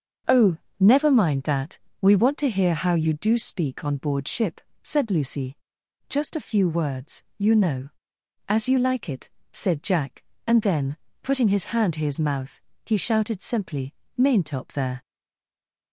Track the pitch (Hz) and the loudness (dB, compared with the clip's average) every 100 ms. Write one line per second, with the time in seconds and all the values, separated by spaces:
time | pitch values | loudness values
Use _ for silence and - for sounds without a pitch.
0 | _ _ - 262 208 165 _ _ 190 269 | _ _ 0 4 4 0 _ _ 4 6
1 | 302 254 170 139 156 139 135 - - _ | 4 2 2 0 -2 -2 -4 -12 -20 _
2 | 190 202 240 294 285 190 180 156 180 170 | 2 4 2 0 -2 0 0 0 0 0
3 | 160 151 214 233 - - 147 - 147 139 | 0 -2 0 0 -2 -2 -4 -4 -6 -4
4 | 151 139 139 - 202 - _ _ - 302 | -2 -4 -4 -4 -4 -4 _ _ -2 -2
5 | 240 175 135 147 131 - _ _ _ _ | 0 -2 -2 -4 -6 -10 _ _ _ _
6 | _ 277 302 302 - 208 180 160 151 131 | _ -4 -4 -6 -2 0 2 0 -2 -4
7 | 139 - _ _ 202 220 185 131 139 _ | -8 -14 _ _ 2 4 2 -2 -8 _
8 | _ _ _ _ - 214 254 262 254 254 | _ _ _ _ -2 -2 0 0 0 -2
9 | - 131 - - _ - 196 151 - 175 | -4 -8 -10 -20 _ -4 -2 -2 0 -2
10 | 135 - _ _ - 233 202 156 135 151 | -2 -10 _ _ 0 2 2 0 -2 -6
11 | - _ - 269 220 196 - 233 202 156 | -14 _ -4 0 2 2 0 0 0 0
12 | 147 143 151 139 131 - _ - - 214 | -2 0 -2 -2 -6 -14 _ -20 -2 -2
13 | - 220 214 214 - 226 190 143 131 _ | 2 0 0 -4 -2 -2 -2 -6 -6 _
14 | _ - 269 233 - 135 - - 131 127 | _ 0 2 2 0 -6 -6 -4 -4 -4
15 | _ _ _ _ _ _ _ _ _ | _ _ _ _ _ _ _ _ _